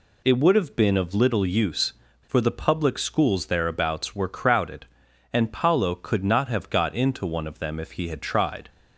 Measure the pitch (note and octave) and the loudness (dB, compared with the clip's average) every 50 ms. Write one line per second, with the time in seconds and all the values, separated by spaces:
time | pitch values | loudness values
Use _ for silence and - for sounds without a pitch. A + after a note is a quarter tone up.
0 | _ _ _ _ _ C3 B2+ B2 C#3 F3 G3 G#3+ F3+ C3+ - - A2 G2+ G2 G2 | _ _ _ _ _ 2 2 6 4 6 4 4 2 0 0 2 4 4 4 2
1 | F2+ E2+ G2 G#2 A#2+ B2+ B2 G#2 G2 F#2 F2+ A2 A2 F2 D#2 - - - - _ | 0 0 2 2 2 2 2 2 0 2 2 0 0 0 -2 -4 -4 -4 -6 _
2 | _ _ _ _ _ _ - B2+ A2 A#2 - - - - D#3 D#3+ D#3 C3+ C3 - | _ _ _ _ _ _ -2 2 2 0 -2 0 0 0 0 2 0 -2 -2 -2
3 | - - - D#3+ D#3 B2 G2 F#2 - - F2+ E2+ E2 E2+ D#2 - E2 D#2+ D#2+ D#2 | -10 -4 0 2 2 2 2 -2 -2 -2 -2 -2 0 -2 -2 -2 -2 -2 -2 -4
4 | - - - G2+ F#2+ F2 - - - B2+ A#2+ A2 - G#2+ - - - - _ _ | -6 -8 -4 -4 -6 -6 -6 -2 0 2 2 2 0 -4 -10 -16 -18 -20 _ _
5 | _ _ _ _ _ _ - A#2+ A2+ A2 - - - E3+ E3+ C3+ G2+ F2 F2 - | _ _ _ _ _ _ 0 0 0 0 -2 -2 0 2 2 2 2 0 -2 -4
6 | - - A#2+ G2 F#2 G2 A2 B2+ C#3 A#2+ A#2+ G2 - - - F#2 E2 D#2+ E2 A2 | -4 -2 -2 0 2 2 2 2 0 0 -4 -4 -4 -2 0 0 0 0 0 0
7 | C3 C3+ B2+ - G#2 E2+ D#2+ E2 D#2 D#2 D#2 - D#2+ D#2 D#2 D#2+ D#2+ - - - | 0 0 0 -2 -4 -4 -2 -4 -4 -6 -6 -6 -6 -6 -6 -6 -8 -8 -6 -6
8 | F2 E2+ D#2+ D2 - - - A2 F#2+ E2 - - - - _ _ _ _ _ | -6 -6 -6 -8 -8 -2 -2 -2 -2 -2 -6 -12 -16 -18 _ _ _ _ _